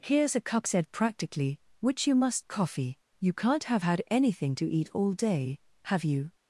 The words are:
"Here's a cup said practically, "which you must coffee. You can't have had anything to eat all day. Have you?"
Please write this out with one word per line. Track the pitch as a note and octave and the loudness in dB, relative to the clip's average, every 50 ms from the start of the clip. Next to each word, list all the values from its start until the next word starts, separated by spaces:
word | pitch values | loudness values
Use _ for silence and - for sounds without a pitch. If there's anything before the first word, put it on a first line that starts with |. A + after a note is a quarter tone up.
| - | 0
"Here's | - C#4+ D4 D4 C#4 - | 2 2 2 2 2 0
a | B3 | -2
cup | - - - A#3 | -2 0 -2 -2
said | - - - F#3 D#3+ _ | -2 0 0 0 0 _
practically, | - - A3 A3+ A3 - - - - D3 C#3 C3+ C#3 _ _ _ - _ | -2 -2 -2 -2 0 -4 -8 -6 -2 -2 -2 -2 -2 _ _ _ -12 _
"which | - B3 C4+ - - | -2 -2 -2 0 0
you | D4 C4+ | 2 4
must | B3+ C4 B3 - - - | 4 2 2 -2 -4 -8
coffee. | - - G#3+ F#3 D3 - D3 C3 B2 C3 _ _ _ _ _ | -8 -2 -2 -2 -2 -2 -4 -4 -4 -6 _ _ _ _ _
You | F#3 F#3 F3 | -2 -2 0
can't | - - A#3+ C#4+ D#4 - | 2 2 2 2 0 0
have | - A#3+ G#3 | 0 -2 0
had | F3 F3 F3 F3 - _ | 2 0 0 0 0 _
anything | - B3+ C#4 B3 F3 - D3+ C#3 C3+ | 2 2 2 2 2 0 -2 -2 -2
to | - D#3+ D#3+ | -2 -2 0
eat | D#3+ D#3+ D#3 - - | 0 0 -2 -2 -2
all | - G3 G3+ F#3+ | 0 0 0 0
day. | - A3+ A3 F#3+ C#3+ C3 B2 C3+ - _ _ _ _ _ | 0 0 0 0 0 -2 -4 -6 -10 _ _ _ _ _
Have | - G3+ E3+ - | -2 -2 0 0
you?" | D#3 C#3+ C#3 C#3 E3 _ _ _ | 0 0 0 -2 -6 _ _ _